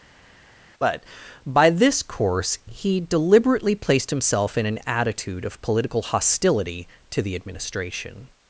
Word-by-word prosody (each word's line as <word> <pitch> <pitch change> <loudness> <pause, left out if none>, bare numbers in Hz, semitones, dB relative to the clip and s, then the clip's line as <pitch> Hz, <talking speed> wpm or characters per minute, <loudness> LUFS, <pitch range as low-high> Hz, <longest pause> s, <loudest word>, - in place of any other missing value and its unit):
But - - -1 0.4
by 145 +4 +6
this 250 +11 +4
course 95 -5 -2
he 185 - -2
deliberately 205 +7 +3
placed 135 - 0
himself 120 -8 0
in 115 - +1
an 105 +1 -3
attitude 110 -5 -3
of - - -9
political 115 0 -1
hostility 85 0 +1 0.2
to - - -1
the 95 -3 -6
administration. 95 -1 -8
120 Hz, 120 wpm, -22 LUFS, -, 0.4 s, by